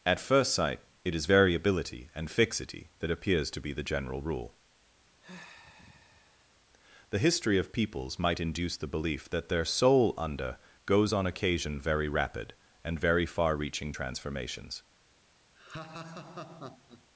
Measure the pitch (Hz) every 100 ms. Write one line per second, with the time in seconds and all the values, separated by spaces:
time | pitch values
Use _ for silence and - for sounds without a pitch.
0 | 90 90 - 135 123 - 78 64 - _
1 | 92 80 76 98 95 85 98 90 71 60
2 | 67 78 80 - 113 - - - - _
3 | 82 82 104 85 69 - 71 69 71 71
4 | 65 67 76 69 57 _ _ _ _ _
5 | _ _ - 180 - - - - - -
6 | - _ _ _ _ _ _ _ _ -
7 | - 104 151 165 113 98 90 - 107 69
8 | 65 - 87 85 82 80 87 - 73 80
9 | 80 71 - 85 - 85 82 - 127 135
10 | 110 - 80 69 65 62 - _ - 101
11 | 107 101 92 - 95 85 78 71 80 78
12 | 76 73 67 - 55 - _ _ - 82
13 | 85 85 85 - 82 76 73 - 76 73
14 | 65 65 71 69 60 - - - _ _
15 | _ _ _ _ _ _ - 165 165 165
16 | 165 165 - - - 170 131 - _ 120
17 | _